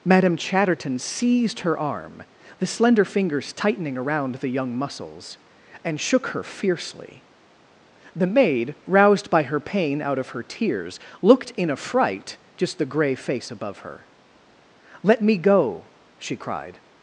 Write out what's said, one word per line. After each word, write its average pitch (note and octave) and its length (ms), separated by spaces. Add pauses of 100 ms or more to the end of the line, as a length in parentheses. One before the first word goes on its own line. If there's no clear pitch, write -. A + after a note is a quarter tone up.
Madame F#3 320
Chatterton E3+ 600
seized A#3+ 640
her D#3 160
arm, F2+ 460 (360)
the F#3 60
slender A3 400
fingers D#3+ 480
tightening E3+ 440
around C3+ 380
the C3 140
young B2+ 260
muscles, F#2 640 (460)
and D#3 160
shook - 280
her - 160
fiercely. - 800 (920)
The F3+ 120
maid D3+ 480 (100)
roused G3 440
by E3 140
her C#3+ 160
pain D3+ 420
out C#3 180
of B2+ 100
her A#2 140
tears G2+ 560 (220)
looked B3 300
in F3+ 180
affright C3+ 680 (200)
just - 200
the D#3 80
gray C#3 300
face B2+ 360
above G#2 280
her. - 280 (960)
"Let A3+ 200
me G#3+ 140
go," D#3 520 (280)
she - 200
cried. F2+ 420 (240)